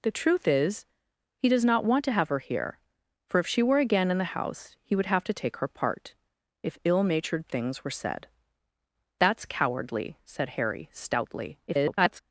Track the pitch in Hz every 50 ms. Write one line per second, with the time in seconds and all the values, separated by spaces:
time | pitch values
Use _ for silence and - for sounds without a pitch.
0 | - 226 - - - 320 349 - - 165 143 135 143 180 214 - - _ _ _
1 | _ _ _ _ _ _ _ _ - 247 254 247 233 240 233 233 - 220 247 285
2 | - 277 226 208 165 - 143 135 - - 123 92 - - - _ _ _ _ _
3 | _ _ _ _ _ _ - 180 170 - - 240 233 247 269 285 285 226 208 190
4 | 185 180 180 185 185 170 - - - - - - - - - _ _ _ 202 190
5 | 190 190 196 185 - - 208 - - 117 - - - - _ - - 117 - -
6 | _ - _ _ _ _ _ _ _ _ _ _ - 175 - - _ 170 175 190
7 | 202 190 160 160 - - 170 160 165 _ - 123 117 123 135 - - 139 - -
8 | - 95 - - - _ _ _ _ _ _ _ _ _ _ _ _ _ _ _
9 | _ _ _ _ 180 185 226 - - _ - - 151 127 123 131 123 123 120 107
10 | - - - _ _ - - - 139 131 - - 117 110 98 - - _ _ -
11 | - - - 120 117 - - - 110 - 147 _ _ - 170 143 143 151 - -
12 | 185 175 - - _ _